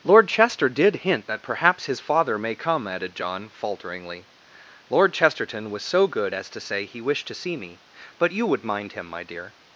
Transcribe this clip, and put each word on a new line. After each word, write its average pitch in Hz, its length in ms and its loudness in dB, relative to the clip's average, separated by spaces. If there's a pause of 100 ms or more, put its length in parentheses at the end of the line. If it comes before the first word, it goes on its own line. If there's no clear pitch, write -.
"Lord 208 240 8
Chester 220 400 4
did 147 300 2
hint 143 300 -2
that 107 160 -6
perhaps 160 420 2
his 131 140 -4
father 147 380 0
may 110 180 -4
come," 156 320 -2
added 92 280 -6
John 95 340 -6
falteringly. 90 760 -8 (640)
"Lord 170 240 4
Chesterton 110 580 0
was 101 120 -6
so 190 240 2
good 101 280 -2
as 95 160 -8
to 107 120 -12
say 101 240 -4
he 117 160 -12
wished 139 260 -2
to 110 80 -10
see 175 220 -8
me; 90 260 -14 (340)
but 170 160 0
you 214 160 -2
would 135 160 2
mind 104 300 -4
him, 87 140 -10
my 85 160 -10
dear." 85 340 -14 (180)